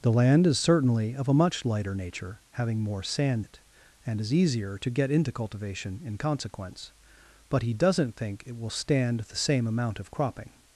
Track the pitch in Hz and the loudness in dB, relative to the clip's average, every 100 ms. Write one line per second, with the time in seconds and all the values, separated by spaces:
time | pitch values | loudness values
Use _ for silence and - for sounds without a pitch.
0 | 123 113 123 147 175 135 - 170 131 117 | 4 4 6 6 6 4 4 4 4 2
1 | 110 143 135 139 175 - 123 107 101 98 | -2 -2 2 4 4 2 -2 -2 -2 -4
2 | 90 - 92 104 _ - 117 110 104 101 | -6 -10 -12 -14 _ -6 -2 -2 -2 -4
3 | - - 139 120 98 - _ _ - _ | -4 -2 0 0 -4 -12 _ _ -20 _
4 | - 107 107 156 180 120 98 98 131 123 | -6 -4 0 2 2 0 -4 -6 -4 -2
5 | 135 151 135 - 110 101 104 95 101 95 | 2 2 0 -4 -8 -6 -8 -6 -8 -8
6 | 165 104 147 - 107 - 92 - - _ | -8 -4 -4 -4 -6 -10 -12 -14 -20 _
7 | - - - - _ 127 117 110 180 185 | -20 -20 -20 -20 _ 0 0 2 2 2
8 | 131 - 110 101 - 117 110 - - 139 | 0 -2 -8 -8 -10 -10 -8 -8 0 2
9 | 123 117 104 - - 135 113 113 120 101 | 2 -2 -4 -4 0 2 2 0 -2 -4
10 | 101 - 135 - 107 - _ | -10 -4 -4 -4 -18 -20 _